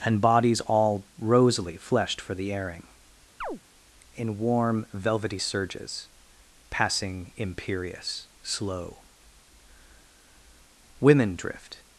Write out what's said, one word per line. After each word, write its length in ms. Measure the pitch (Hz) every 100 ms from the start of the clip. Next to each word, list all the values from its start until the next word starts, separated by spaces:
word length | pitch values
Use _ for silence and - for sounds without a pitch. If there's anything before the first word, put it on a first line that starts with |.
And 160 | 117 110
bodies 420 | 113 117 120 113
all 440 | - 110 107 101 - -
rosily 580 | 110 123 123 113 87 85
Fleshed 420 | - 120 92 -
for 140 | -
the 180 | 92 98
airing, 360 | 101 95 85 - - - - - _ 554 262 _ _ _ - -
In 240 | - 113 104
warm 480 | 113 120 117 110 110
velvety 480 | 101 104 110 104 95
surges 720 | - 104 92 - - - - - - - - - -
Passing 640 | - 110 - 98 92 87 -
imperious, 880 | 92 87 - 95 90 - - - - -
slow... 560 | - - 101 92 85 - - _ - - _ - - - - - - _ _ - - - - _ _ -
Women 340 | 131 147 107
drift 460 | 87 - - - - -